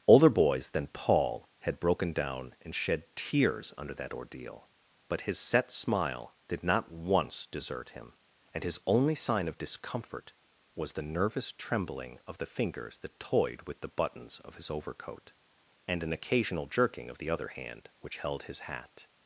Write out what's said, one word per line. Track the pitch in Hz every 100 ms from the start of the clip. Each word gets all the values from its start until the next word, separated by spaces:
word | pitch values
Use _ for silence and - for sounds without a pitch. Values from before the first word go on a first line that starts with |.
| -
Older | 123 160
boys | 101 78 67 -
than | 80 71
Paul | - - 87 64 58 - _
had | - 71
broken | 85 87 87
down | 78 69 65 64 -
and | -
shed | - - 80 -
tears | - - 143 113 60 - -
under | 71
that | - 67
ordeal, | 62 - 67 60 53 - _ _ _ _
but | 85
his | - 95
set | - 123 -
smile | - - 104 78 62 58 _ -
did | 90
not | 87 104 -
once | 82 85 95 76 - -
desert | 76 - 64 62
him, | - 57 _ _ _ _
and | -
his | 90 - -
only | 110 143
sign | 156 - 110 87
of | -
discomfort | - - - 123 - - - _ _ _ _
was | - 76
the | -
nervous | 76 82 104 127 -
trembling | - - 113 87 67 64 62
of | - 82
the | -
fingers | - 104 76 57 -
that | - _
toyed | - 123 67 60 -
with | 73
the | -
buttons | - 78 - 60 -
of | -
his | - -
overcoat, | 76 69 - - - - _ _ _ _ _ -
and | 87
an | 80
occasional | 80 - 127 110 87
jerking | 71 - 123 - 60
of | 60
the | 73
other | 82 60
hand | - 60 57 - _
which | - -
held | 78 69
his | - 82
hat. | - 65 - - - _